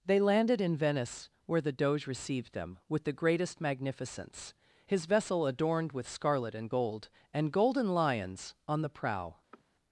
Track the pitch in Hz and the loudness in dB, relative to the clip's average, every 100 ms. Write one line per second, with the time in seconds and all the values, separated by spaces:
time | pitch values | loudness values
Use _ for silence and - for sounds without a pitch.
0 | - 196 202 208 226 240 180 156 151 143 | 4 4 6 4 4 2 2 2 2 0
1 | 120 - - _ - 165 147 127 143 147 | -4 -8 -16 _ -2 0 0 0 2 2
2 | 139 123 - 131 117 107 85 92 _ 151 | -2 -8 -4 -4 -4 -8 -8 -10 _ -2
3 | - 135 165 170 180 - 156 135 135 - | -2 0 2 2 -2 -4 -4 -2 -4 -6
4 | 135 - - - - _ _ _ - 196 | -10 -10 -12 -14 -16 _ _ _ -4 -2
5 | 160 208 - 180 143 127 156 165 160 139 | 2 2 2 0 0 0 0 0 -2 -6
6 | 117 - 151 143 113 110 113 127 117 107 | -8 -2 0 0 -2 -6 -2 0 0 -4
7 | - _ _ 147 156 190 233 269 214 175 | -12 _ _ -2 0 4 4 2 2 2
8 | 156 117 92 95 - - - 151 151 - | 2 2 -2 -8 -14 -14 -4 -2 -2 -4
9 | 131 98 85 - _ - _ _ _ | -4 -2 -6 -12 _ -20 _ _ _